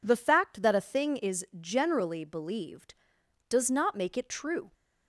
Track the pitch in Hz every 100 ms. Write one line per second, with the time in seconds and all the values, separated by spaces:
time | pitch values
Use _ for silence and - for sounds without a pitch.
0 | 214 240 - 320 392 - 214 202 - 269
1 | 294 277 196 180 - 175 165 233 320 294
2 | 175 165 156 165 156 220 165 131 - -
3 | _ _ _ _ _ 240 247 262 370 208
4 | 180 247 - - 294 330 - _ _ _